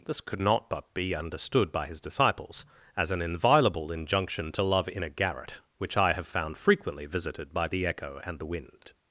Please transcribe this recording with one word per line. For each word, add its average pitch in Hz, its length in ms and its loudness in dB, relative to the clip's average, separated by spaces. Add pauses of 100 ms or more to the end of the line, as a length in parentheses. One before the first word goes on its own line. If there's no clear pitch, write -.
This - 160 -6
could - 180 -8
not 104 300 2
but - 240 -6
be 90 220 -2
understood 82 560 0
by 73 160 -2
his 78 140 -12
disciples - 640 -2 (320)
as 87 140 0
an 90 100 0
inviolable 85 720 4
injunction 82 640 -2
to 101 100 0
love 95 240 4
in 90 160 -4
a 80 60 -4
garret, 78 520 -4 (160)
which 95 200 -2
I 92 160 6
have 85 140 -4
found 78 300 -4
frequently 76 480 2
visited 78 480 -6
by 82 140 0
the 90 180 -2
echo 73 400 -4
and 85 140 -8
the 80 60 -6
wind. 78 480 -10 (160)